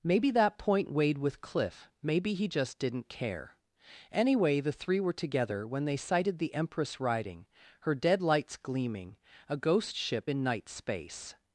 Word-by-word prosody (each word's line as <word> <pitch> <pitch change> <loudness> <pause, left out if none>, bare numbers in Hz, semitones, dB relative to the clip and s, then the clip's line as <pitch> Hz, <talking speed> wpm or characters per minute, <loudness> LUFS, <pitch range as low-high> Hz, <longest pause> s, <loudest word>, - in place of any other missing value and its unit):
Maybe 200 +11 +4
that 215 -4 +5
point 200 -1 +2
weighed 150 -1 +3
with 140 -1 -2
Cliff, - - -4
maybe 175 +8 +1
he 205 +2 0
just 140 -8 -2
didn't 125 -3 -3
care. - - -7 0.5
Anyway 210 - +4
the 150 +1 0
three 185 +6 0
were 180 -3 +1
together 125 - -2
when 135 +4 -3
they 145 -1 0
sighted 180 +3 +1
the 160 -3 -3
Empress 155 -2 -2
riding, 110 -9 -2 0.4
her 155 - +1
dead 175 +7 +3
lights 155 -4 +2
gleaming, 115 -8 -5 0.3
a 145 - -2
ghost 165 +9 +2
ship 150 - -1
in 140 -2 0
night 120 -6 -1
space. - - -7
150 Hz, 165 wpm, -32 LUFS, 130-180 Hz, 0.5 s, that